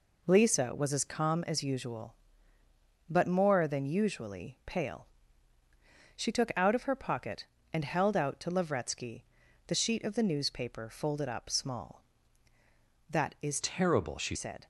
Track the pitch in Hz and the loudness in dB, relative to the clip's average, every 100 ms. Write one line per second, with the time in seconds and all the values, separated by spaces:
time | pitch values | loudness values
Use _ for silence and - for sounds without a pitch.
0 | _ _ - 190 226 - 120 131 139 139 | _ _ 6 6 8 4 0 0 0 0
1 | - - 156 165 170 156 143 127 123 113 | -4 0 0 0 -2 -4 -2 -2 -4 -8
2 | 113 _ _ _ _ _ _ _ _ _ | -10 _ _ _ _ _ _ _ _ _
3 | - 170 175 180 202 190 156 139 139 180 | 0 2 4 4 6 4 4 0 0 0
4 | 214 - 110 95 104 - - 185 127 73 | 0 -2 -8 -8 -10 -12 -8 -4 -4 -8
5 | - _ _ _ _ _ _ _ _ - | -16 _ _ _ _ _ _ _ _ -20
6 | - - - 220 226 - 185 240 - 269 | -20 -6 -2 0 0 2 2 2 0 -4
7 | - 131 113 98 - _ _ 160 139 175 | -2 -4 -4 -10 -14 _ _ -4 -2 2
8 | 202 196 139 - - 180 165 135 - - | 4 4 0 -2 -2 -2 0 -4 -4 -8
9 | 123 113 _ _ _ _ - 170 - 196 | -8 -12 _ _ _ _ -2 0 0 0
10 | 214 220 214 147 139 - 120 - 113 - | -2 0 2 2 -2 -4 -8 -8 -12 -4
11 | 156 147 135 110 - - 139 120 67 - | -2 0 -2 -4 -4 -4 -4 -6 -8 -16
12 | _ _ _ _ _ _ _ _ _ _ | _ _ _ _ _ _ _ _ _ _
13 | _ 156 139 - 147 139 - - 180 131 | _ -2 -2 -4 -6 -4 -6 0 4 4
14 | 87 69 - - 113 87 | 2 -6 -4 -6 -6 -12